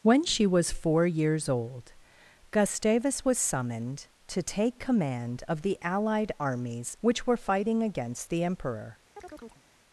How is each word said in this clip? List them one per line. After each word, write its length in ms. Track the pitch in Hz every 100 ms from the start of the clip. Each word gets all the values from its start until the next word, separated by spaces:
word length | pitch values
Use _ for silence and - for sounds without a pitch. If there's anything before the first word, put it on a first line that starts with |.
When 200 | 214 262
she 240 | 339 - 202
was 240 | 180 165
four 340 | - 165 160
years 420 | 175 156 156 156 147
old, 460 | 123 117 127 - - - - - _ -
Gustavus 720 | 214 202 - 214 233 277 -
was 140 | 262 247
summoned 720 | - 135 123 117 120 139 - _ -
to 120 | 190
take 380 | - - 226 -
command 640 | - 240 143 123 120 123 -
of 140 | 160
the 160 | 190 -
allied 480 | 170 190 220 214 214 -
armies 580 | 143 123 123 117 120 -
which 240 | 226 240 -
were 120 | 240
fighting 440 | - 196 208 226
against 480 | 220 160 120 120 -
the 140 | 170
Emperor. 560 | 175 185 139 110 110 - _ 415 381 302 226 - _ _ _